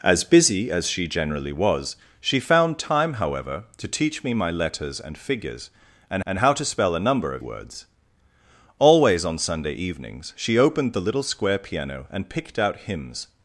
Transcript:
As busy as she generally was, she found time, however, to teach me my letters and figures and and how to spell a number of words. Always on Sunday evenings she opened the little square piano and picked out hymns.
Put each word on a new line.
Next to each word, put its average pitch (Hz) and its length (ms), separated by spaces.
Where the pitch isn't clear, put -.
As 101 200
busy 127 480
as 87 180
she 90 180
generally 76 460
was, 73 420
she - 200
found 165 400
time, 156 340
however, 71 520
to - 100
teach 156 360
me 123 100
my 92 180
letters 80 480
and 76 180
figures 76 520
and 95 160
and 95 140
how 131 160
to 143 100
spell 95 320
a 82 40
number 98 340
of 64 100
words. 57 460
Always 139 460
on 80 120
Sunday 78 360
evenings 67 640
she 113 220
opened 135 360
the 101 80
little 113 220
square 98 360
piano 67 500
and 98 200
picked - 280
out 104 200
hymns. 71 500